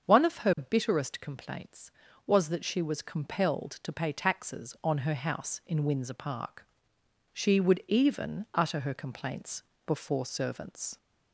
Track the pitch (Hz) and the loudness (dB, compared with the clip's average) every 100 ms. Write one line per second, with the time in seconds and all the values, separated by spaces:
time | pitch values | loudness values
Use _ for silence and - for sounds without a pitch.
0 | - 220 330 - 214 170 131 220 - 165 | 8 6 6 2 2 2 2 0 2 0
1 | 135 - - 135 - 135 - - - _ | 0 -8 -10 -10 -10 -10 -10 -20 -20 _
2 | - _ - 202 151 170 - 185 160 151 | -20 _ 4 4 4 -4 -2 -2 -2 -4
3 | - 160 139 - 185 135 - - - - | -4 -6 -6 0 0 0 -6 -10 -10 -4
4 | 165 147 190 185 - - 120 - 160 147 | -4 0 0 0 -8 -10 -12 -4 -2 0
5 | 135 139 156 135 - - - 156 147 139 | 0 -2 -2 -4 -6 -12 -4 0 2 0
6 | 123 127 147 120 107 - _ _ _ _ | -2 -8 -8 -6 -8 -12 _ _ _ _
7 | _ _ _ - - 196 185 185 - 226 | _ _ _ -2 4 6 6 4 4 4
8 | 277 208 - 170 214 - 165 147 135 131 | 4 2 -4 -6 -2 0 0 0 -4 -4
9 | 135 110 135 - - - _ _ - 156 | -8 -6 -6 -8 -10 -14 _ _ -2 -2
10 | - 139 123 - 127 120 - - - - | 0 -2 -2 -2 -4 -4 -12 -10 -12 -12
11 | _ _ _ | _ _ _